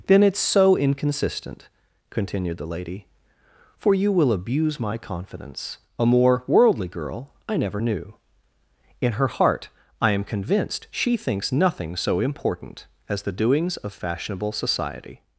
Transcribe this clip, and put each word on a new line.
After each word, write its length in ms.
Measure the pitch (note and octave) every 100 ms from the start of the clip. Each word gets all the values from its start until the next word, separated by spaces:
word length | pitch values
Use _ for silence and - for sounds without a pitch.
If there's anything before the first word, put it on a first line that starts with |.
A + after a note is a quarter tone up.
| -
'Then 160 | G3
it's 160 | G3+ F#3
so 360 | - G3+ F#3+
inconsistent,' 920 | F#3+ C#3 C#3 D3 C#3+ G2+ - - - - _ _ _ _
continued 480 | - G2+ G2 F2+ E2+
the 80 |
lady, 420 | E2 E2+ E2+ F#2+ - _ _ _ _ _ _ _
'for 160 | G#3+
you 180 | G3 G3+
will 200 | F#3 C#3
abuse 480 | G2 G2+ C#3 D#3 D3
my 180 | A2 A#2
confidence 800 | - F2 F#2 F2+ C#2+ C#2+ - - _ -
a 60 |
more 380 | A#2 B2 B2+ B2 -
worldly 400 | E3+ A#3+ C3+ F2+
girl 460 | F2 D2 F2+ C#3 _ -
I 100 | G#3
never 240 | G2+ G2+
knew. 360 | A#2 F#2 F2 - _ _ _ _ _ _ _ _
In 120 | B2
her 140 | G#2+ C3+
heart 420 | - E3+ D#2 - _ _ _
I 120 | A2
am 120 | G2+
convinced 640 | G2 G#2 G2+ G3+ B2+ - -
she 260 | - A#3+ A#3+
thinks 360 | - G2 -
nothing 440 | C3 F#3 - D#2+ F2
so 240 | - F2+
important 640 | B2 C#3+ A#2 F2 - - - _ -
as 160 | G#2
the 80 | -
doings 440 | F#2+ A2+ C#3+ F3 -
of 140 | G#2
fashionable 600 | - F2+ E2+ - F#2+ G#2
society. 720 | - B2 - D2 A#1+ - - _